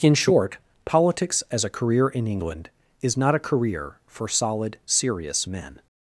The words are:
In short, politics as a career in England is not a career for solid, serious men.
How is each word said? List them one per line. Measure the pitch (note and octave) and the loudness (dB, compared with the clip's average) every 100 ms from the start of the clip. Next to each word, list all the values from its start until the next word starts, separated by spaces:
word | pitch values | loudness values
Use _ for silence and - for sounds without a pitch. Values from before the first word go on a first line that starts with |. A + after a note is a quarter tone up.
In | D#3 | 6
short, | D3 - E3+ G2 - _ _ | 6 4 4 2 -8 _ _
politics | - D#3+ F3 E3+ F3+ - - | 0 4 4 0 -2 -4 -2
as | A#2 | -4
a | A2+ | -4
career | - A#2 A#2 C3+ | -2 2 4 2
in | C3 | 0
England | A2 G2 E2 D#2+ E2 _ _ _ | -4 -4 -4 -8 -14 _ _ _
is | C3 | -2
not | C3 C3+ | 0 2
a | D3+ | 0
career | - C3+ A#2 E2+ C#2+ - _ | 0 0 0 -2 -8 -16 _
for | - A2 | -10 -4
solid, | - A2 A2 A2 - | -2 0 -2 -4 -8
serious | - - C3 F#2+ D2+ - F#2 | -2 0 0 -4 -4 -4 -4
men. | F#2 C#2 C2 _ _ | -8 -10 -18 _ _